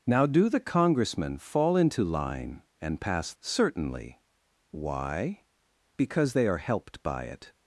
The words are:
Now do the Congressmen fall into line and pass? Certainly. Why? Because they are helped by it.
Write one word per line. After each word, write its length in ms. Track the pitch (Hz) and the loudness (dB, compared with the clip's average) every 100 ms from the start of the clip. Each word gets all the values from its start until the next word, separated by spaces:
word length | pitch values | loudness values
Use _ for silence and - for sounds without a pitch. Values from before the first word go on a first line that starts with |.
| - | 2
Now 180 | 123 | 4
do 240 | 143 147 220 | 4 4 4
the 100 | 262 | 2
Congressmen 760 | - 175 175 135 107 - 71 69 | 0 2 4 4 0 -2 -4 -6
fall 380 | - 151 160 | -4 0 2
into 280 | 180 165 - | 4 4 4
line 580 | 87 80 67 65 64 67 _ _ | 0 0 -2 -4 -8 -12 _ _
and 220 | 78 80 | -6 -4
pass? 320 | 104 87 80 - | -2 -4 -4 -10
Certainly. 800 | - - 208 - 71 64 58 - _ _ _ _ _ | -6 0 0 0 -6 -6 -12 -18 _ _ _ _ _
Why? 720 | 78 73 67 69 78 139 202 _ _ _ _ _ - | -8 -6 -4 -4 -4 -6 -8 _ _ _ _ _ -4
Because 360 | 135 - 147 | -2 0 0
they 160 | 131 113 | 2 2
are 100 | 87 | 0
helped 460 | - 110 - - | -2 -4 -6 -10
by 220 | - 65 | -8 -6
it. 280 | 62 - - _ | -8 -14 -18 _